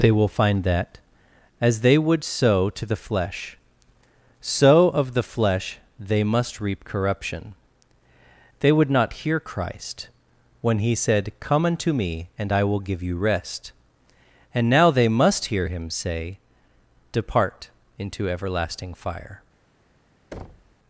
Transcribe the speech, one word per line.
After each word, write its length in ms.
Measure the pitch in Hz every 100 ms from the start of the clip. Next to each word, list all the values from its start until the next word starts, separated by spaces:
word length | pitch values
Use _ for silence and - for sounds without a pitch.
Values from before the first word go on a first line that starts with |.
They 100 | 117
will 280 | 107 104 -
find 240 | 107 101
that 340 | 90 87 - - _ _ _ _ _ _
as 200 | 120 110
they 180 | 123 147
would 240 | 156 165
sow 480 | - - 123 95 98
to 160 | - 104
the 80 |
flesh, 600 | 107 - 104 87 - - - _ _ _ _ _ _ _ _
so 500 | - - 139 156 180
of 240 | 151 131
the 80 | 123
flesh 560 | - - 107 92 - - _ -
they 240 | 98 107
must 360 | 104 117 120 -
reap 260 | 104 95
corruption. 680 | - 104 98 98 - 85 110 - _ _ _ _ _ _ _ _ _ _
They 100 | 143
would 180 | 156 143
not 240 | 139 110
hear 260 | - 151 160
Christ, 680 | - - 85 - - - - _ _ _ _ _
when 180 | 117 110
He 160 | 113
said" 360 | 113 - 107 98 _
Come 280 | - 147 170
unto 260 | 165 175
me, 360 | 143 90 80 82 -
and 120 | 101
I 120 | 101
will 160 | 101 101
give 240 | 95 92
you 160 | 90 87
rest," 540 | 104 92 - - - _ _ _ _ _ _ _ _
and 160 | 123 117
now 180 | 135 170
they 180 | 131 117
must 460 | 113 165 196 -
hear 140 | 101 85
Him 240 | 87 82
say," 480 | - 92 82 82 98 _ _ _ _ _ _ _
Depart, 580 | 120 - 120 95 - - _ _ -
into 280 | 101 - 98
everlasting 680 | 87 95 90 85 - 90
fire." 480 | 82 95 85 - 98 _ _ _ _ _ _ _ _ _ - - - _ _